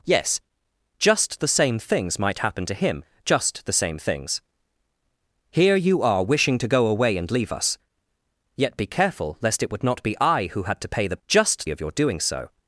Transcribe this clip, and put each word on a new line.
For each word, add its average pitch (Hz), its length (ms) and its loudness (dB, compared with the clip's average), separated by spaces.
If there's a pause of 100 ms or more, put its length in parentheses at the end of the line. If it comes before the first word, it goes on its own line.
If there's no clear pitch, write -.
Yes, 143 340 0 (580)
just - 420 2
the 151 80 0
same 135 300 2
things 110 400 -2
might 101 220 0
happen 95 260 -2
to 98 80 -6
him 95 300 -4 (200)
just - 440 0
the - 60 -2
same 82 260 0
things... 69 420 -4 (1080)
Here 190 240 4
you 185 260 2
are 101 220 2
wishing 131 340 2
to 120 100 -2
go 120 200 2
away 110 300 2
and 85 120 -6
leave 113 220 -2
us; - 260 -4 (800)
yet, 127 200 -2
be 107 120 -4
careful 170 540 -2
lest 110 200 0
it 117 100 -4
would 104 120 -6
not 123 180 0
be 107 180 -2
I 139 340 2
who 98 100 -4
had 95 180 -4
to - 60 -10
pay 104 200 -2
the 90 180 -6
just - 420 2
of 76 100 -6
your 78 120 -4
doing 131 300 0
so. 65 280 -4 (180)